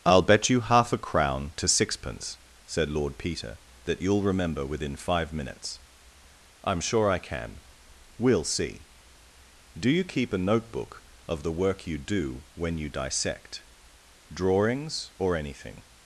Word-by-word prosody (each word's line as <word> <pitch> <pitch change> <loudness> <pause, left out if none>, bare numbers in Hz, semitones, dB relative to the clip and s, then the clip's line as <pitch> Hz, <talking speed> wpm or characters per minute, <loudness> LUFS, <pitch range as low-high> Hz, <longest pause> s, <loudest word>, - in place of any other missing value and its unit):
"I'll 90 -1 +8
bet 105 +8 +7
you 125 -1 +5
half 120 +1 +5
a - - +3
crown 70 +1 0
to - - -2
sixpence," - - +2 0.3
said - - -1
Lord 75 -2 -3
Peter, 85 -3 -6 0.3
"that - - -2
you'll 100 +3 +2
remember 90 -7 0
within 75 0 -5
five 85 -1 -1
minutes." 65 -3 -7 0.8
"I'm 85 - 0
sure 110 +4 +3
I 90 -3 +2
can." - - -9 0.6
"We'll - - +4
see. - - -2 0.9
Do 120 - +2
you 175 +7 +4
keep 135 - -2
a 100 - +1
notebook 110 +4 -1 0.2
of 85 -4 -5
the 85 - -2
work 95 +3 -1
you 80 -5 -5
do 70 -5 -4
when 85 0 -4
you 75 -1 -6
dissect? - - -3 0.7
Drawings 105 - +1
or 90 -2 +2
anything?" 75 -4 -9
90 Hz, 145 wpm, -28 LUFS, 75-105 Hz, 0.9 s, I'll